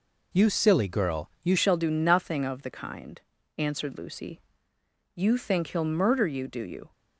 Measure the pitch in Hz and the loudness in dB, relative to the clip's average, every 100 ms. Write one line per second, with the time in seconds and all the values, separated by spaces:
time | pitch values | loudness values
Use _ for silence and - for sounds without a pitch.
0 | _ _ _ 180 214 - 214 170 98 98 | _ _ _ 2 2 4 4 4 2 0
1 | 90 80 73 _ 170 185 202 170 160 156 | 0 0 -6 _ 0 2 2 2 0 0
2 | 160 175 - 151 135 135 131 - - - | 4 2 2 -4 -4 -6 -10 -10 -10 -10
3 | 64 170 _ _ _ - 151 147 147 - | -12 -16 _ _ _ -6 -4 -4 -6 -8
4 | - - - 165 _ _ _ _ _ _ | -10 -10 -12 -12 _ _ _ _ _ _
5 | _ - 202 247 - 185 165 170 160 160 | _ -2 0 0 0 -2 0 -2 0 2
6 | 196 262 185 135 131 120 95 76 - _ | 2 2 0 -2 -6 -6 -8 -10 -14 _
7 | _ | _